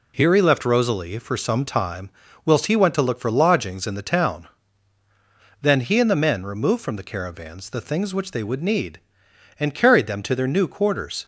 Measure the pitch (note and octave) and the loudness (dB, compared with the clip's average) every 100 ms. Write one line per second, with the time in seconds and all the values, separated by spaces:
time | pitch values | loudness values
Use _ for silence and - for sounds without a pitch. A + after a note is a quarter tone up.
0 | _ - D#3 G3 F3 C#3+ B2 A#2+ B2 G2+ | _ 0 4 4 4 2 2 2 2 -2
1 | E2+ A2 - A#2+ - A#2 C#3 A#2 F#2 F2 | -4 -10 -6 -4 0 -2 0 -2 -2 -6
2 | F#2+ _ _ - - D#3 - A3 F#3 - | -12 _ _ -8 2 2 4 2 4 2
3 | B2+ A#2+ A#2 A#2 E3 E3+ G2 F#2+ A2 G2+ | -2 -2 -2 2 4 4 0 -6 -6 -6
4 | - F3+ D3+ D#2+ E2+ _ _ _ _ _ | -2 0 0 -4 -14 _ _ _ _ _
5 | _ _ _ _ _ _ D3 C#3 A#2+ A3 | _ _ _ _ _ _ 2 2 2 2
6 | A#3 E3+ D#3 G2+ F#2+ G2+ C#3+ A#3 - G#2 | 2 2 0 0 -4 -4 -2 -2 -4 -8
7 | - G#2 F2+ E2+ D#2+ E2 - - - D#3+ | -8 -8 -8 -10 -14 -14 -10 -10 -4 -4
8 | G3+ F#3 F#3 A#2+ G#2 C3+ F3 G#3+ F#2 D#2 | -2 -4 -4 -6 -4 -4 -2 -2 -4 -12
9 | _ _ _ _ _ _ D3 - B3 A3 | _ _ _ _ _ _ -4 4 6 6
10 | G#2+ G2+ - B2+ C3 E3 F3+ - G#3 C#3+ | 2 -6 -2 -2 0 0 -2 0 -2 -2
11 | D2 - | -6 -10